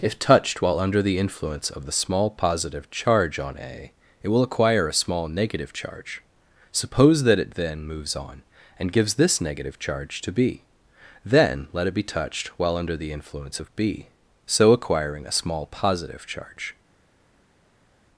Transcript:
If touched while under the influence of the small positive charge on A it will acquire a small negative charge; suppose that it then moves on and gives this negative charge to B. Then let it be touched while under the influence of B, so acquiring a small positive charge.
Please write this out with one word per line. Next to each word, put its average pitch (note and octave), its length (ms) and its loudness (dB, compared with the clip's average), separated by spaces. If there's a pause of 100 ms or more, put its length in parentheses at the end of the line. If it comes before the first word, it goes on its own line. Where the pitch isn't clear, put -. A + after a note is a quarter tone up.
If - 160 -2
touched - 460 4
while F2+ 160 2
under G2 240 2
the F#2+ 160 2
influence D#2+ 500 -4
of - 160 -10
the C#2 60 -8
small G2 400 0
positive E2 580 -2
charge G2 480 2
on C#2 220 -8
A - 320 -14 (320)
it G#2 60 -2
will A2+ 120 4
acquire A2+ 460 2
a D2+ 60 -4
small E2+ 340 -2
negative D#2 460 -4
charge; - 500 -12 (480)
suppose D3 500 6
that A2+ 160 6
it E2 160 -4
then D#2 320 -6
moves D2+ 300 -8
on C2+ 260 -10 (380)
and F#2 120 -2
gives G#2+ 220 2
this F3 260 2
negative C#2+ 380 -6
charge - 440 -8
to G2+ 100 -6
B. A#2 340 0 (580)
Then F#2+ 480 4
let F2 140 -2
it F#2+ 80 0
be G#2 80 0
touched - 460 -6 (100)
while E2+ 200 0
under E2 200 -4
the D2+ 140 -6
influence D2 500 -10
of - 160 -12
B, - 360 -4 (360)
so A2 240 6
acquiring D2+ 560 2
a - 80 -6
small D#2 320 -4
positive - 580 -4
charge. - 520 -14 (1400)